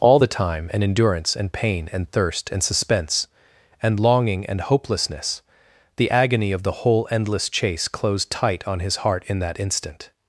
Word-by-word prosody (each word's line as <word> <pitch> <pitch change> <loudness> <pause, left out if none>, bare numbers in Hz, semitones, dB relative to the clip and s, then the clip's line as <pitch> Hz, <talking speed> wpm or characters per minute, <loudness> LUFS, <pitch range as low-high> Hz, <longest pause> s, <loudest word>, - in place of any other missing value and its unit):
All 125 +4 +9
the 135 - +6
time 85 -7 -3
and 105 -1 +1
endurance 100 -4 +2
and 100 -3 -5
pain 90 -8 -2
and 90 -2 -5
thirst - - -1
and - - -2
suspense 75 -2 +2 0.6
and 110 -2 +2
longing 115 -4 +3
and 95 -1 -4
hopelessness 120 -5 -1 0.5
the - - +2
agony 120 -5 +3
of 95 -1 -4
the - - 0
whole 115 -2 +1
endless 105 -3 0
chase 90 -9 -1
closed 100 -3 -2
tight 110 -8 -1
on 95 -3 -4
his 95 +1 -1
heart 95 -4 -1
in 100 -1 -2
that 85 -1 -5
instant. 100 -2 -4
100 Hz, 175 wpm, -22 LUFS, 90-115 Hz, 0.6 s, All